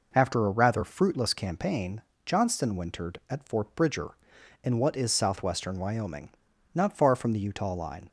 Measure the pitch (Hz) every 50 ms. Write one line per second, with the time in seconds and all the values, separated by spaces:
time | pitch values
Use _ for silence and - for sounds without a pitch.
0 | _ _ - 131 131 - - 120 107 101 98 113 120 123 117 113 104 - - -
1 | 185 202 143 127 117 - - - 107 95 - - - 185 185 120 92 90 98 110
2 | _ _ _ _ _ - 160 196 240 233 - - 143 117 101 90 87 85 - -
3 | 87 85 90 - _ _ 135 143 - - - 110 104 - _ - 165 151 - -
4 | 82 85 - _ _ _ _ - - - - _ - 127 120 113 123 156 - 131
5 | 123 110 - - 113 98 95 - - 92 85 - - 92 95 92 92 101 110 113
6 | 110 92 73 71 71 - _ _ _ _ _ _ _ _ _ 165 190 202 - -
7 | 151 135 127 - - 120 110 104 98 101 95 - - 98 90 87 82 73 69 87
8 | - -